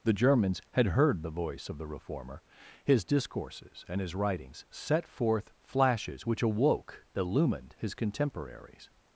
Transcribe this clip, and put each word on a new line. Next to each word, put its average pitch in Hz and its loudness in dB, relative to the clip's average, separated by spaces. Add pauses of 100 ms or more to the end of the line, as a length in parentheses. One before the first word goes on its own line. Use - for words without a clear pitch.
The 110 2
Germans 104 4 (100)
had 123 4
heard 113 4
the 80 -4
voice 78 -4
of 78 -6
the 78 -6
Reformer. 69 -8 (420)
His 123 4
discourses - -4
and 95 -2
his 87 -4
writings 92 -2
set - -2
forth 110 0
flashes 123 0
which 113 0
awoke 113 0 (100)
illumined 95 0
his 107 -4
contemporaries. 80 -6 (260)